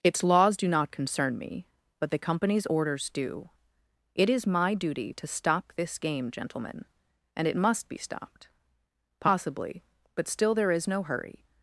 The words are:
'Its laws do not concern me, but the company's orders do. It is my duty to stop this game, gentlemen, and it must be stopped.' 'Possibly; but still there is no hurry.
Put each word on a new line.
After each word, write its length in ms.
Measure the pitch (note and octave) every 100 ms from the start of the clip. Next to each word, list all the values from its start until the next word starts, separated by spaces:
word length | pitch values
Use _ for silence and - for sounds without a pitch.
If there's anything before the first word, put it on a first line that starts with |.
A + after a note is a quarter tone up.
'Its 200 | F3+ -
laws 340 | F3+ F3+ G3 F#3+
do 100 | F#3
not 240 | D#3+ D3
concern 460 | - C3+ - C3+ A#2+
me, 300 | - - - _ _ _
but 100 | D3+
the 80 | D3+
company's 480 | - E3 G3 G#3
orders 440 | - D#3+ D3+ C#3 -
do. 400 | - C3 - - _ _ _ _ _ _
It 140 | - G3
is 180 | B3+ G#3
my 260 | F3 F3+
duty 400 | G#3 E3+ C#3 G2+
to 140 | - -
stop 460 | - E3 D#3+ -
this 240 | - E3+ -
game, 320 | D#3+ C#3+ B2
gentlemen, 540 | - - - G#2+ - - _ _ _ _
and 120 | - D#3+
it 100 | F3+
must 320 | G3+ A3 -
be 80 | -
stopped.' 500 | - - - _ - _ _ _ _ _ _ _
'Possibly; 600 | G#3 F#3+ E3 C3 F2+ F3+ _ _ _
but 120 | - E3
still 280 | - G#3+
there 160 | A3+ G3+
is 160 | E3+ F3+
no 160 | G3
hurry. 400 | D3+ C3 - - _ _